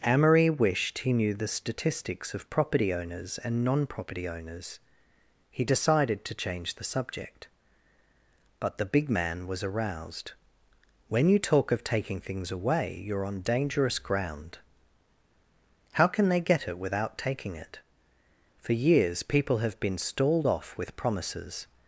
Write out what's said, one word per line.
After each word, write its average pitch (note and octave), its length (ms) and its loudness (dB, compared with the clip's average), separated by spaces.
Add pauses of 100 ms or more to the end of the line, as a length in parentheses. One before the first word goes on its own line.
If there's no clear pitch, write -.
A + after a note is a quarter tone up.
Amory D#3 460 6
wished A#2+ 500 2
he C3 140 0
knew G#2+ 220 2
the G#2 120 -4
statistics - 840 -4
of - 160 -10
property A#2+ 420 2
owners F2 520 -6
and A#2 200 0
non C#3 220 2
property F2 420 -8
owners; E2 520 -10 (720)
he - 120 -4
decided C3 640 2
to - 80 -8
change F2+ 420 -6
the - 80 -12
subject. - 680 -6 (1080)
But - 200 -4
the C3+ 60 0
big D3 260 0
man F2 340 0
was F#2 180 -4
aroused. F#2+ 680 -6 (760)
"When B2+ 220 4
you G3+ 80 6
talk D#3 340 4
of A#2 120 0
'taking G#2 360 -2
things F#2+ 300 -6
away,' F#2 560 -2
you're G2+ 200 -2
on G2 180 -6
dangerous C3+ 560 0
ground." E2+ 600 -4 (1300)
"How E3 160 6
can G3 220 2
they F3+ 100 4
get E3 260 2
it F2 120 -6
without G2 400 -2
taking C3 380 -6
it? - 240 -14 (800)
For - 140 -4
years A#2 500 4
people C#3 360 2
have A2 220 -2
been F#2 180 0
stalled D3 500 2
off F2 320 -2
with - 160 -6
promises. F#2 720 -4 (220)